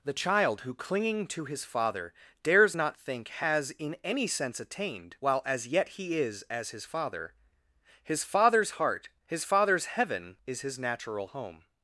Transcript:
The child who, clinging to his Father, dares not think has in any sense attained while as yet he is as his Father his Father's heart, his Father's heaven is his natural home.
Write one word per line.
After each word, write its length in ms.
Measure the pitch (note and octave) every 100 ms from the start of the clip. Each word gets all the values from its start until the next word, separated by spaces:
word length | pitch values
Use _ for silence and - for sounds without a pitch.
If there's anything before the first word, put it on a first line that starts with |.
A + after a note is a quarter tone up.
The 100 | C#3+
child 480 | C3+ F3 G3+ F3 G#2+
who, 120 | B2+
clinging 540 | B2+ - G3 A3+ G#3+ G3
to 180 | -
his 180 | C#3 D3
Father, 500 | - A#2+ A2+ G2+ E2+ _ - _
dares 320 | D#3 F#3+ G#3
not 240 | E3 D3+ -
think 300 | - B2+ A2
has 440 | - E3 D3+ C3+
in 240 | - D3+ E3
any 240 | E3+ C4 A#3+
sense 320 | - C3+ -
attained 560 | A#2 - G3+ G#2 F2 -
while 220 | C#3 C3
as 240 | C3+ C3 A#2
yet 220 | E3 -
he 280 | - F#3 D#3+
is 240 | B2 G2+ -
as 200 | A#2 A2+
his 160 | A2 -
Father 480 | E3 C#3+ F2 E2 _ _ _ _ _ _ _
his 200 | - D3+
Father's 480 | - G3 A#3 A3 G3+
heart, 380 | - D3+ F#2+ - _ _
his 180 | E3
Father's 420 | - G3 G3+ F3+ -
heaven 520 | - A3 G2 F2 F#2+ -
is 160 | B2
his 160 | C#3 B2+
natural 500 | B2 A#2+ - G#2 G2
home. 360 | C#3 G#2+ D#2+ _ _